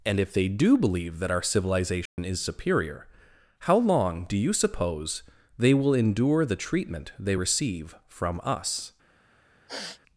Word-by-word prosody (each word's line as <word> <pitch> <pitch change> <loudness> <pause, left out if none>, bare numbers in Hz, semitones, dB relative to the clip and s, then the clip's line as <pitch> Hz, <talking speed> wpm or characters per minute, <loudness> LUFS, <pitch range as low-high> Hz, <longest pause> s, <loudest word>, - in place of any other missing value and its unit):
And 100 -2 +1
if 100 0 -1
they 95 -2 +2
do 170 - +5
believe 85 - -2
that 95 0 -2
our 90 0 +1
civilization 90 -3 -1
is 90 -1 -3
superior, - - -2 0.5
how 180 +4 +4
long 150 - +2
do 100 - -5
you 105 - +1
suppose 85 - -1 0.3
they 125 +4 +6
will 140 0 +4
endure 125 +7 +3
the - - -2
treatment 85 - -5
they 100 0 -1
receive 90 -3 0
from 85 0 -5
us? - - -3
95 Hz, 140 wpm, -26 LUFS, 90-130 Hz, 0.5 s, they